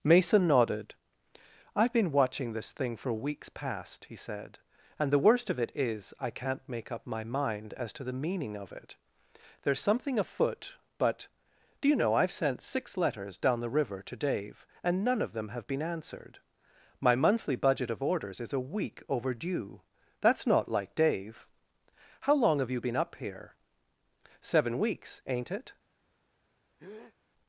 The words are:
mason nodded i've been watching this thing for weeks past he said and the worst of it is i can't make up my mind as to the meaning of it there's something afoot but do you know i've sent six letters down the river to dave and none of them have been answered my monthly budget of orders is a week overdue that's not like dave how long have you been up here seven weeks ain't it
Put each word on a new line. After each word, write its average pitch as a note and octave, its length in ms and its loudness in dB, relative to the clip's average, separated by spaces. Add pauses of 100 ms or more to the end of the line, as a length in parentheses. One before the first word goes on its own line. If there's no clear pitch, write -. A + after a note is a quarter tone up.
mason F3+ 440 6
nodded A2+ 480 4 (800)
i've A#3 180 2
been G3+ 180 2
watching C3 420 2
this G#2+ 180 -6
thing A#2+ 260 -4
for B2 160 -4
weeks C3 360 -6
past G#2+ 560 -8
he A#2 100 -14
said G#2+ 420 -10 (400)
and C#3+ 140 2
the C#3+ 100 4
worst A3 300 4
of B2+ 80 -2
it A#2 160 0
is A2+ 440 -2
i B2 120 -4
can't C3 360 -6
make A#2 240 -8
up B2 140 -8
my A2+ 180 -6
mind A2+ 520 -4
as A#2 180 -6
to - 100 -10
the B2+ 160 -6
meaning D3 380 -4
of G2+ 140 -10
it - 240 -16 (680)
there's C#3 180 0
something B3 380 0
afoot - 600 -2 (200)
but - 300 0 (540)
do C#4 80 4
you D4 60 4
know A#2 200 2
i've D#3 160 2
sent C#3 300 -2
six - 360 -6
letters A2 400 -2
down B2 220 2
the A#2 100 -4
river A2+ 340 -2
to - 120 -12
dave A2+ 500 -4 (180)
and F3+ 200 0
none A#3+ 180 0
of G2+ 120 -2
them G#2+ 160 -4
have A#2 180 -8
been C3+ 160 -2
answered - 560 -8 (600)
my B2 160 6
monthly D#3 400 2
budget C3 340 0
of A2 140 -4
orders C#3 360 -4
is A#2+ 140 -6
a C3+ 60 0
week C#3+ 500 -6
overdue A#2+ 720 -4 (400)
that's B3 240 4
not C#3+ 240 4
like G2+ 240 -2
dave A#2 540 0 (760)
how D4 140 4
long F#3+ 240 4
have B2 100 -2
you B2+ 120 -2
been A#2+ 140 -2
up D3+ 220 -2
here G2+ 360 -10 (840)
seven B2 400 2
weeks - 480 -4
ain't B2 240 -4
it G#3+ 220 -8 (1800)